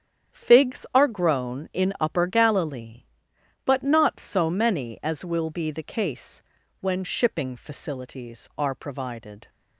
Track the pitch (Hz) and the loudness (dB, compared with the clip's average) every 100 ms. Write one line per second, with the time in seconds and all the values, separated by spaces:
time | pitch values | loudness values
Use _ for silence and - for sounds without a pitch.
0 | _ _ _ - - 240 254 - - 254 | _ _ _ -20 8 8 8 -4 0 4
1 | 277 202 175 139 123 127 160 - 185 - | 4 2 2 2 -2 -6 -6 -2 -2 0
2 | 156 - 175 226 226 208 160 135 113 113 | -2 0 2 4 4 2 -2 -6 -12 -18
3 | _ _ _ _ _ _ - 262 269 311 | _ _ _ _ _ _ 0 2 4 4
4 | 302 - - 196 160 185 226 175 120 110 | 4 0 -2 0 0 2 0 0 -4 -4
5 | 151 156 175 170 160 175 156 151 - - | -4 -4 -2 -2 -2 -2 -4 -4 -6 -4
6 | 190 - - - _ _ _ _ 190 185 | -4 -4 -10 -12 _ _ _ _ -2 -2
7 | 180 - 160 - 131 123 - 139 - 131 | -4 0 0 0 -6 -6 -10 -8 -6 -6
8 | 127 135 120 117 - - 143 135 151 135 | -8 -10 -10 -12 -14 -4 -2 -2 -8 -6
9 | 127 117 107 104 - _ _ | -6 -6 -10 -16 -18 _ _